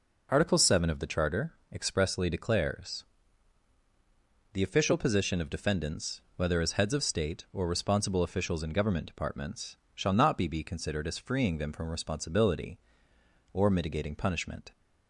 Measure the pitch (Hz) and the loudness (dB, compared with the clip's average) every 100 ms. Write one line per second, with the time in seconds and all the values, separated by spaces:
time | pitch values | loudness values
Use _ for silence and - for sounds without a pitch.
0 | _ _ _ 135 165 170 - 92 85 73 | _ _ _ 2 4 4 6 6 4 0
1 | - - 76 87 165 _ _ 98 - - | -2 0 2 0 -4 _ _ -8 -4 0
2 | 95 - 90 90 - 110 73 - 85 - | 0 2 0 0 2 2 2 -4 -10 -12
3 | - _ _ _ _ _ _ _ _ _ | -12 _ _ _ _ _ _ _ _ _
4 | _ _ _ _ _ 95 95 151 151 175 | _ _ _ _ _ -2 2 2 2 2
5 | 143 101 - 90 76 87 - 95 76 - | 4 2 2 -2 -2 -2 0 0 -2 -4
6 | - - _ - 90 87 82 - 101 143 | -8 -12 _ -4 2 2 2 0 0 0
7 | - - 76 87 - 101 87 85 - 101 | -2 -2 -4 -6 -10 -4 -2 -2 0 0
8 | 104 92 87 95 - 85 80 78 104 82 | 2 0 0 -2 -2 -4 -2 0 0 0
9 | - - 76 - 73 - - - _ - | -4 -6 -6 -4 -8 -8 -14 -16 _ -4
10 | 98 98 156 - 87 80 - 82 - 76 | 0 4 4 2 -2 -2 -4 -6 -4 -4
11 | 78 - - 131 113 78 76 - 82 82 | -4 -8 -6 0 0 0 -4 -4 -6 -6
12 | - 78 - 90 110 78 - 90 _ _ | -6 -6 -2 2 4 2 -6 -12 _ _
13 | _ _ _ _ _ 95 101 92 80 73 | _ _ _ _ _ 2 4 4 0 -4
14 | 73 76 98 82 - 80 - _ _ _ | -4 -4 -2 -2 -6 -10 -14 _ _ _